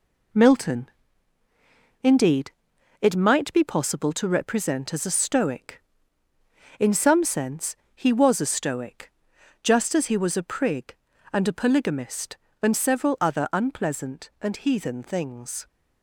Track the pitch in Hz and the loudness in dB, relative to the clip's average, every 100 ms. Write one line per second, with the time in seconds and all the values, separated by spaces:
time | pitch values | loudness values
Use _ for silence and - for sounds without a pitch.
0 | _ _ _ 214 240 269 - 120 127 _ | _ _ _ 6 6 6 0 -6 -8 _
1 | _ _ _ _ _ _ _ _ _ _ | _ _ _ _ _ _ _ _ _ _
2 | 262 262 185 135 139 _ _ _ _ _ | 4 6 6 2 -2 _ _ _ _ _
3 | 208 180 196 285 294 339 311 165 - 156 | 0 4 4 2 2 0 2 -2 -2 -2
4 | 151 156 196 180 - 226 185 135 135 156 | -4 -2 -2 -2 -2 -4 -2 -4 -4 -6
5 | 190 - - 269 170 120 - - _ _ | -4 -2 0 0 0 -4 -12 -20 _ _
6 | _ _ _ _ _ _ - - 208 202 | _ _ _ _ _ _ -20 -2 0 2
7 | 277 330 330 - 131 147 - - _ _ | 4 4 2 -4 -6 -8 -10 -12 _ _
8 | 254 233 269 220 151 - 147 123 120 _ | 0 4 2 2 -2 -4 -4 -4 -8 _
9 | - _ _ _ _ _ - 226 - 320 | -20 _ _ _ _ _ 2 2 2 -2
10 | - 214 185 190 175 - 247 143 - _ | 0 0 0 -2 -6 -4 -2 -2 -8 _
11 | _ _ - 202 190 180 247 277 220 143 | _ _ -6 -2 -2 0 2 2 0 -4
12 | 120 - - - _ _ 214 220 - 262 | -8 -12 -14 -16 _ _ 0 0 0 0
13 | 285 277 170 151 139 180 247 - 165 147 | 0 0 0 0 -2 -2 -2 -2 -4 -4
14 | 135 135 - _ 208 202 285 240 143 123 | -8 -12 -18 _ -8 -4 -2 -2 -4 -10
15 | 117 185 143 120 123 - - _ _ _ | -6 -6 -6 -10 -12 -14 -14 _ _ _